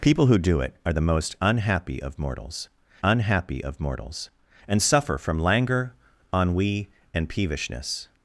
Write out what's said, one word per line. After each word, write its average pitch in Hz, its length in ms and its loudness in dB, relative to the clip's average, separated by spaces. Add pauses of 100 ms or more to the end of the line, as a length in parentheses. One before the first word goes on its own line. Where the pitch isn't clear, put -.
People 151 240 6
who 123 140 6
do 85 200 2
it 65 240 -4
are 85 100 0
the 78 80 2
most 80 400 0
unhappy 101 600 -2
of - 160 -10
mortals - 520 -8 (340)
unhappy 98 600 0
of 69 160 -8
mortals, 65 520 -8 (360)
and 104 140 2
suffer 143 380 2
from 80 180 -2
languor, 123 560 0 (400)
ennui, 95 560 0 (240)
and 80 160 -2
peevishness. - 800 -6 (160)